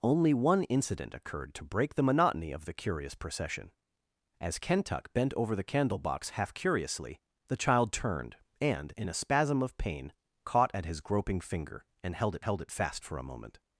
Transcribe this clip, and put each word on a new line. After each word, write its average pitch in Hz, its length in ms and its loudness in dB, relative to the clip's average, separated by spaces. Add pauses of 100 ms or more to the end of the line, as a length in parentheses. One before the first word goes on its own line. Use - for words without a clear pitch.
Only 156 300 6
one 160 300 6
incident 98 500 0
occurred - 400 -8
to - 100 -12
break 101 300 0
the 147 100 2
monotony 131 480 4
of 76 140 -8
the 85 80 -8
curious 76 400 -4
procession. - 560 -8 (680)
As 82 180 -4
Kentuck - 560 -2
bent 127 220 2
over 110 220 0
the 95 140 -4
candle 131 280 0
box - 320 -4
half - 240 -4
curiously, - 680 -4 (300)
the 131 80 -2
child 120 340 4
turned, 73 460 -4 (240)
and, 80 340 -2
in 98 140 -4
a - 40 -6
spasm 143 480 2
of 127 140 -4
pain, 73 380 -4 (320)
caught - 280 4
at 92 120 -2
his 80 160 -4
groping 101 400 0
finger, 71 420 -6 (180)
and 87 140 -4
held 107 180 0
it - 120 -8
held 104 180 0
it - 120 -10
fast - 320 -4
for 71 160 -6
a 64 40 -8
moment. 58 360 -12 (200)